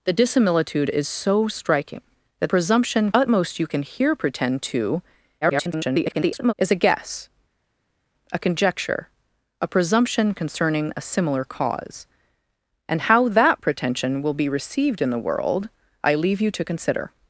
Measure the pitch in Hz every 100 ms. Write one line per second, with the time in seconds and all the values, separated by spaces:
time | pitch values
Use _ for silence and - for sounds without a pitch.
0 | - 180 247 269 202 170 160 147 139 147
1 | 143 - 196 208 220 - - 147 - -
2 | _ _ _ _ 170 185 165 226 240 226
3 | 208 233 262 220 170 - 160 147 143 -
4 | 294 320 147 - 127 131 - 123 104 160
5 | _ _ _ _ 160 - 175 160 131 139
6 | - - 170 - 240 208 190 185 196 -
7 | - - - _ _ _ _ _ _ _
8 | _ _ _ - 185 165 196 - - -
9 | - _ _ _ _ _ 175 190 165 220
10 | 240 - 214 196 156 - 160 156 151 -
11 | - - 165 135 131 - 135 - - -
12 | - _ _ _ _ _ _ _ - 165
13 | - 226 247 208 277 - - 147 127 127
14 | 127 135 147 147 143 139 - - 285 196
15 | 131 120 85 76 69 151 208 _ _ _
16 | - 151 175 196 214 - 170 170 - -
17 | - _